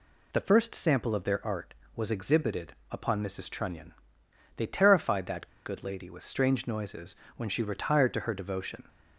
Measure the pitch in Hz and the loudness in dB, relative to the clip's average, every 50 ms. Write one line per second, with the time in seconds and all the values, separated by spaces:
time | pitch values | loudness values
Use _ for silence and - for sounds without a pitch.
0 | _ _ _ _ _ _ - 110 - - 196 226 - - - - - 160 143 123 | _ _ _ _ _ _ -2 -2 4 6 6 6 6 2 -6 0 2 4 4 4
1 | - 120 107 101 85 - 98 - - 110 101 85 - - - - - - - 117 | 2 0 0 0 2 0 0 0 0 -2 -4 -4 -4 -10 -20 -20 -20 -12 -6 -6
2 | 110 98 113 95 - - 147 160 151 113 95 90 85 - - _ _ - - - | -2 -2 -2 -2 2 4 4 4 4 0 -2 -4 -6 -8 -16 _ _ -12 -10 -6
3 | - - 110 101 104 98 - - - - - - 113 92 87 82 80 - - - | -2 -2 0 0 0 -4 -4 -4 -6 -6 -4 -4 -4 -4 -4 -8 -12 -16 -20 -20
4 | _ _ _ _ _ _ _ _ _ _ - - 117 - - - 190 208 202 165 | _ _ _ _ _ _ _ _ _ _ -6 -6 -6 -6 2 4 8 8 8 6
5 | - - 104 98 92 - 90 87 - - - - _ - 101 - - 104 98 92 | 4 0 0 0 -2 -4 -6 -6 -8 -14 -20 -14 _ -6 -6 -4 -4 -8 -6 -6
6 | 92 87 90 90 - - - - 135 131 135 117 - - 110 107 107 95 - - | -10 -12 -14 -12 -10 -6 0 2 2 2 2 0 0 -4 -4 -4 -4 -6 -8 -6
7 | 85 90 - - - - - - 117 107 - - 110 101 101 - - - 151 151 | -4 -6 -6 -6 -12 -20 -10 -8 -6 -4 -2 -2 -2 -2 -4 -4 0 2 4 4
8 | 135 120 - 113 - - 104 92 92 98 95 95 - - - - - - _ _ | 4 4 2 -2 -4 -2 -4 -4 -4 -4 -4 -4 -4 -6 -10 -12 -16 -20 _ _
9 | _ _ _ | _ _ _